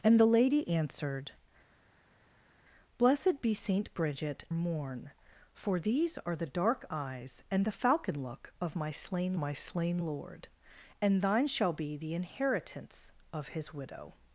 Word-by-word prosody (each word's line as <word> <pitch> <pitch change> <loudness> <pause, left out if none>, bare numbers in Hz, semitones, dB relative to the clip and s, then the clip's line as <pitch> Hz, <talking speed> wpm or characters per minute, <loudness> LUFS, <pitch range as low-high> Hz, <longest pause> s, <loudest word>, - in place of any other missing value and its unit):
And 225 +1 +9
the 225 - +10
Lady 255 +6 +6
answered, 145 -4 -2 1.6
"Blessed 280 +7 +5
be 230 -2 +3
Saint 205 -1 -1
Bridget 150 -3 -2
morn, 150 -6 -3 0.4
for 195 -3 -1
these 275 - +1
are 175 -1 -3
the 165 - -3
dark 195 - +1
eyes 130 -4 -6
and 195 +1 +3
the 210 -2 -2
falcon 250 - +2
look 125 -1 -10
of 175 -3 -4
my 155 -2 -2
slain 180 +4 -2
my 145 -3 -1
slain 170 +4 -2
lord; 155 -4 -6 0.5
and 195 -2 +4
thine 220 +8 +4
shall 185 - +2
be 150 -1 -5
the 160 +2 -5
inheritance 250 +10 -3 0.2
of 150 -2 -6
his 155 -1 -6
widow." 140 -3 -10
175 Hz, 140 wpm, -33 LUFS, 150-220 Hz, 1.6 s, the